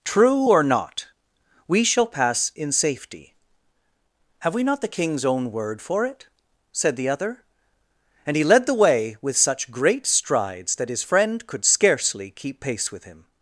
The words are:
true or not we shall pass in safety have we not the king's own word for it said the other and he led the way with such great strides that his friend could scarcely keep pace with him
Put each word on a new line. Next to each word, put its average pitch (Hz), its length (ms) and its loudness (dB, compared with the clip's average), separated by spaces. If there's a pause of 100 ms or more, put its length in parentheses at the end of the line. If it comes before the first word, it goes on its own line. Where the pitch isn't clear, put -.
true 262 460 2
or 175 160 6
not 120 420 -2 (640)
we 202 160 2
shall 233 220 0
pass 127 500 -2
in 147 160 -6
safety 120 640 -6 (1040)
have 170 140 -2
we 247 100 -2
not 277 180 -2
the 214 60 -6
king's 160 360 -2
own 127 280 0
word 107 280 -6
for 208 260 -4
it 269 200 -12 (460)
said 147 240 -2
the 127 120 -4
other 196 360 -6 (840)
and 147 100 -4
he 151 80 2
led 240 220 6
the 277 80 0
way 123 480 4
with 135 140 -4
such - 360 0
great 160 340 2
strides 95 720 -2
that 123 140 -6
his 120 120 -6
friend 220 460 0
could - 180 -10
scarcely 131 680 2
keep 139 300 -12
pace 123 300 -6
with 98 140 -14
him 80 220 -20 (160)